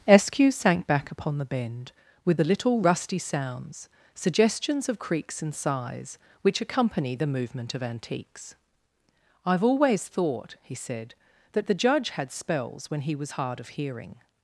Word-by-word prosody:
Eskew 210 +7 +9
sank 185 -9 +3
back 145 -1 +1
upon 150 -2 -4
the 140 - -3
bend, 125 -1 -6 0.3
with 175 -2 +3
the 165 - +4
little 230 +6 +3
rusty 180 +1 +3
sounds, 155 -1 -6 0.2
suggestions 220 - +2
of 245 -5 -2
creaks 165 -1 -4
and 155 -2 -4
sighs, 125 - -4 0.2
which 195 +4 +3
accompany 195 - 0
the 155 - -1
movement 125 -3 -4
of 135 - -6
antiques. 115 -3 -9 0.9
"I've 185 +3 +2
always 255 - +4
thought," 150 - -3
he 130 - -12
said, 120 -1 -9 0.4
"that 210 -1 0
the 210 - +3
Judge 250 - +3
had 140 -5 -6
spells 140 -2 -5
when 150 -2 -3
he 155 +2 -3
was 145 0 -7
hard 125 -2 -5
of 120 - -13
hearing." 140 -6 -8
155 Hz, 160 wpm, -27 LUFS, 130-200 Hz, 0.9 s, Eskew